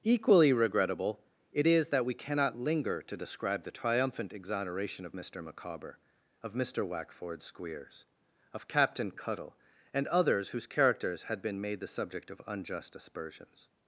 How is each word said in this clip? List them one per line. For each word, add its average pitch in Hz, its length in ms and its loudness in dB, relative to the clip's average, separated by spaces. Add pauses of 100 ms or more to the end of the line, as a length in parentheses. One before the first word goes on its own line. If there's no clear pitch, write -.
Equally 208 480 8
regrettable 101 680 2 (340)
it 147 140 2
is 165 220 4
that 127 180 2
we 123 80 -2
cannot 139 420 -2
linger 120 460 0
to - 140 -8
describe 95 480 -4
the 87 60 -6
triumphant 120 640 0
exoneration 95 720 -4
of 82 100 -10
Mister 90 300 -10
Micawber, 80 560 -10 (420)
of 107 140 -8
Mister 123 300 -2
Wackford 85 580 -8
Squeers, 80 640 -12 (480)
of - 160 -10
Captain 131 420 0
Cuttle 90 460 -8 (360)
and 139 140 0
others 139 440 4
whose - 180 -6
characters 107 560 2
had 101 180 -6
been 101 180 -2
made 104 200 -4
the 95 80 -6
subject 90 420 -6
of 98 160 -12
unjust 95 480 -8
aspersions. - 760 -12 (180)